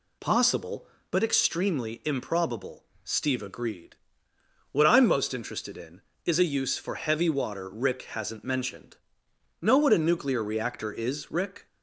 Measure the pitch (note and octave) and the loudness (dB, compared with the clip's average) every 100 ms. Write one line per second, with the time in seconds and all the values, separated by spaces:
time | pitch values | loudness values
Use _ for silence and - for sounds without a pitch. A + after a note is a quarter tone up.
0 | _ _ - A3 - A#2 F2+ G2+ - _ | _ _ 0 2 4 0 -4 -8 -10 _
1 | _ F#3 G#3 - - E3+ G3 D3+ A2+ A2+ | _ 0 2 0 0 0 0 0 -2 -4
2 | D3+ C3+ - E3+ D#3 A#2 F2+ D#2+ _ _ | -2 -2 0 0 0 -2 -6 -14 _ _
3 | - - D3+ B2 G2+ G#2+ A#2+ F#2 E2+ - | -6 -2 0 -2 -4 -4 -4 -4 -12 -20
4 | _ _ _ _ _ _ _ C#3 D3+ A#3 | _ _ _ _ _ _ _ 2 6 6
5 | A#3 C#3+ - B2 A2 G#2+ - F2+ E2 F2 | 6 4 0 -6 -6 -10 -10 -12 -14 -16
6 | _ _ - D#3+ F3 C#3 C3+ - - A2 | _ _ -2 2 2 2 -2 -4 -6 -4
7 | - D#3 E3+ C#3 A#2 G2 F#2+ G#2 C3 B2+ | -2 2 2 2 -2 -4 -8 0 0 0
8 | - A2+ G#2 A2 B2 C3 B2 D#2+ - - | -6 -6 -6 -6 -2 -2 -2 -8 -18 -20
9 | _ _ _ _ _ _ F3+ C#4 D4 F#3+ | _ _ _ _ _ _ 4 4 6 4
10 | D#3+ F3 C#3 B2 G#2 G#2+ A#2 - G#2+ G#2 | 4 0 0 -2 0 -2 -2 -4 -6 -2
11 | A#2 D3 - D#3+ G3 - - _ | -4 -4 -4 -4 -4 -8 -20 _